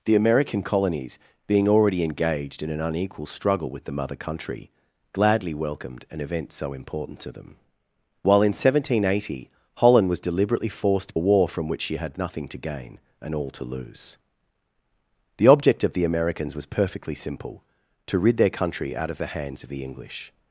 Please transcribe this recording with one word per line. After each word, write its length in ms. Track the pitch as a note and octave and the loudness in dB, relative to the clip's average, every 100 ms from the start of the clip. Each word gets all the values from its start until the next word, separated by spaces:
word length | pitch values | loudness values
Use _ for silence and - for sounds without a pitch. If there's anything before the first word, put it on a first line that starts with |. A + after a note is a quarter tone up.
The 100 | - | 4
American 480 | G#2+ A2+ A#2+ C#3+ G#2 | 4 6 4 2 -4
colonies, 560 | - G2+ G2 D#2+ C2 - _ _ | 0 0 0 -2 -8 -14 _ _
being 220 | - G2+ G2+ | 0 2 6
already 360 | G#2+ G#2+ F2+ | 4 4 2
engaged 600 | E2 D2+ E2 D2+ C#2+ - | -2 0 -2 -2 -6 -8
in 80 | D#2 | -6
an 100 | D#2 | -4
unequal 460 | E2 D#2+ F#2+ - D2+ | -4 -4 -6 -8 -12
struggle 420 | - G2+ G2 C#2+ | -4 -2 -2 -4
with 140 | C#2 | -8
the 80 | - | -8
mother 240 | C#2+ C2+ | -6 -6
country, 560 | C#2 - D#2+ - A#1 G1+ _ _ _ _ | -8 -8 -8 -8 -10 -12 _ _ _ _
gladly 400 | F#2+ G#2+ G#2+ F2+ | 0 2 2 -2
welcomed 520 | D2+ D2+ D2+ C2 B1 - | -4 -6 -6 -10 -14 -12
an 120 | D#2 | -10
event 300 | D2 E2+ D2 | -6 -6 -6
so 220 | - D2 | -8 -8
important 460 | C2+ C2 D#2 D2 C#2+ | -8 -8 -8 -8 -10
to 120 | - | -12
them; 260 | G#1+ G1+ - _ _ _ _ _ _ | -14 -20 -20 _ _ _ _ _ _
while 180 | F#2+ G2+ | 6 6
in 100 | G#2 | 6
seventeen 540 | G2+ C3+ C#3+ - A#2 | 4 4 4 0 0
eighty 460 | G2 G2+ - C2+ A1+ _ _ | 2 0 -4 -8 -10 _ _
Holland 340 | - A#2+ B2 F#2 | 4 6 8 4
was 100 | F2 | 0
deliberately 500 | F2 E2+ G#2 A#2+ G#2+ | -2 0 0 0 -4
forced 460 | - G2+ G2 - | -2 0 0 -2
a 40 | E2 | -2
war 300 | F2+ G2+ F2 | 4 4 2
from 200 | - D#2 | -2 -4
which 140 | D#2+ | -4
she 160 | - D2+ | -4 -4
had 200 | D#2+ F2+ | -6 -6
nothing 300 | F2+ - C#2 | -6 -6 -10
to 100 | C2+ | -8
gain 420 | D#2+ C#2+ A#1 G1+ _ _ | -8 -8 -12 -18 _ _
and 140 | - D#2 | -6 -4
all 160 | C#2 | -6
to 120 | - | -8
lose. 540 | B1 C2 A#1 A1 - - _ _ _ _ _ _ _ _ _ _ _ - | -10 -8 -10 -14 -14 -16 _ _ _ _ _ _ _ _ _ _ _ 4
The 100 | A2+ | 8
object 360 | C#3+ C3+ A#2 | 8 6 2
of 100 | G2 | 0
the 100 | F2+ | 0
Americans 520 | E2+ E2 E2 E2 D2 D2 | 0 0 -2 -2 -6 -8
was 100 | - | -6
perfectly 480 | - F#2+ - - | -2 -2 -2 -8
simple, 500 | D2 D#2+ C#2+ A#1+ G#1 _ _ _ _ - | -8 -8 -8 -10 -14 _ _ _ _ -2
to 100 | F#2+ | 2
rid 200 | G#2 A#2 | 2 4
their 120 | G2+ | 2
country 460 | - F2 - C#2 B1+ | 2 -4 -2 -6 -4
out 160 | D#2 | -6
of 80 | D#2 | -6
the 180 | D#2 E2+ | -6 -6
hands 240 | C#2+ C2+ | -6 -10
of 80 | - | -10
the 140 | C2+ | -8
English. 500 | C2+ B1+ A1+ - - _ _ | -8 -12 -12 -14 -14 _ _